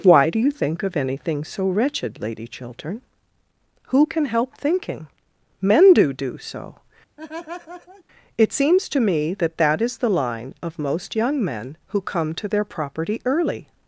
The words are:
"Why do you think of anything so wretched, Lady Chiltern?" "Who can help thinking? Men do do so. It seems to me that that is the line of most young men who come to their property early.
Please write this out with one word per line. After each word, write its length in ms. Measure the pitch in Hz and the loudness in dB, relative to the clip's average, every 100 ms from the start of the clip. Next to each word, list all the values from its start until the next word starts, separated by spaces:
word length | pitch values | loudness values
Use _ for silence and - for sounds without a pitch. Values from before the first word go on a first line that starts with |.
"Why 260 | 190 156 143 | 8 8 6
do 100 | 220 | 2
you 120 | 262 | 0
think 300 | - 147 160 | 0 -2 -2
of 160 | 196 160 | -4 -2
anything 460 | 131 135 - 147 | -2 -4 -4 -4
so 240 | 151 - 190 | -6 -4 -2
wretched, 540 | 185 269 - 117 - | 0 0 -2 -8 -6
Lady 260 | 110 107 113 | -8 -8 -12
Chiltern?" 540 | - 123 120 147 220 _ _ _ _ _ _ _ _ _ | -12 -14 -10 -10 -10 _ _ _ _ _ _ _ _ _
"Who 180 | 262 302 | 0 2
can 200 | 330 277 | 0 -2
help 300 | 233 247 - | -2 -2 -4
thinking? 520 | 285 359 - 123 156 _ _ _ _ _ | -2 -2 -4 -10 -12 _ _ _ _ _
Men 320 | 190 233 392 | 2 6 8
do 200 | 262 151 | 8 4
do 240 | 131 135 - | 0 -8 -8
so. 380 | - 110 107 - _ _ _ - 311 320 311 339 - 349 - 392 _ _ _ - | -12 -12 -12 -16 _ _ _ -18 -12 -12 -12 -14 -14 -18 -18 -20 _ _ _ 0
It 140 | 220 | 0
seems 360 | - 277 370 - | 2 2 2 2
to 120 | 277 | 0
me 340 | 214 160 151 | 2 2 0
that 240 | 190 165 - | 0 -2 2
that 240 | 151 160 | 2 2
is 160 | 240 - | -2 -2
the 100 | 233 | 0
line 460 | 180 127 113 123 - | 2 0 -4 -10 -8
of 160 | 170 - | -8 -4
most 360 | 143 165 - | -2 -2 -2
young 300 | 220 240 294 | -2 -2 -2
men 320 | 185 110 123 156 _ | -2 -4 -8 -14 _
who 120 | 202 | -6
come 340 | - 180 156 | -2 -2 -2
to 140 | 165 202 | -4 -2
their 160 | 208 | -2
property 560 | 208 - 143 - 165 220 | -2 -6 -6 -4 -4 -2
early. 440 | 247 302 294 113 156 _ | -2 0 0 -4 -10 _